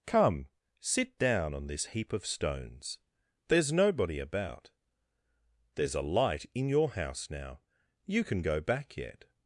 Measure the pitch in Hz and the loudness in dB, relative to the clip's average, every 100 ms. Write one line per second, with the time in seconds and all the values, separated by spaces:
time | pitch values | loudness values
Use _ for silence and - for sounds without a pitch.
0 | - 220 156 78 67 _ _ _ - - | 2 4 6 4 -6 _ _ _ -2 0
1 | 254 _ 127 107 78 71 71 73 - - | 0 _ 2 2 0 -4 -6 -6 -4 -4
2 | - 110 - - 80 67 60 62 - - | -4 -4 -4 -2 -2 -2 -8 -12 -14 -14
3 | _ _ _ _ _ 170 143 165 208 151 | _ _ _ _ _ 4 4 4 4 4
4 | 87 73 69 98 92 60 - _ _ _ | -2 -2 -4 -4 -4 -10 -18 _ _ _
5 | _ _ _ _ _ _ _ - 71 73 | _ _ _ _ _ _ _ -4 -2 0
6 | 71 95 127 76 - 123 135 143 156 95 | 0 2 2 0 -4 -4 2 2 2 -2
7 | 73 67 - 73 67 62 _ _ _ _ | -4 -6 -10 -10 -10 -14 _ _ _ _
8 | - 208 - 95 82 78 80 131 - - | -4 -2 0 0 2 0 0 -2 -4 -10
9 | 60 - - _ | -10 -12 -20 _